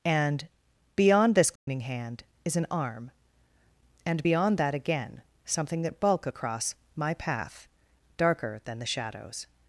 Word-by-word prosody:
And, 150 Hz, -2 st, +2 dB, 0.5 s
beyond 200 Hz, +3 st, +7 dB
this 180 Hz, -3 st, +7 dB
gleaming 135 Hz, -1 st, -7 dB
hand, 120 Hz, -1 st, -7 dB, 0.2 s
is 170 Hz, 0 st, 0 dB
an 165 Hz, -, +1 dB
arm, 125 Hz, -7 st, -4 dB, 0.9 s
and 165 Hz, -2 st, -1 dB
beyond 175 Hz, +6 st, +4 dB
that 145 Hz, -2 st, +1 dB
again, 145 Hz, -3 st, -3 dB, 0.2 s
something 165 Hz, +1 st, -1 dB
that 165 Hz, -, -5 dB
bulk 195 Hz, -7 st, +3 dB
across 115 Hz, -3 st, -3 dB, 0.2 s
my 150 Hz, +1 st, -1 dB
path, -, -, -5 dB, 0.5 s
darker 120 Hz, -11 st, +1 dB
than 115 Hz, -1 st, -8 dB
the 120 Hz, -, -8 dB
shadows. 110 Hz, -, -5 dB
155 Hz, 135 wpm, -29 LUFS, 125-170 Hz, 0.9 s, beyond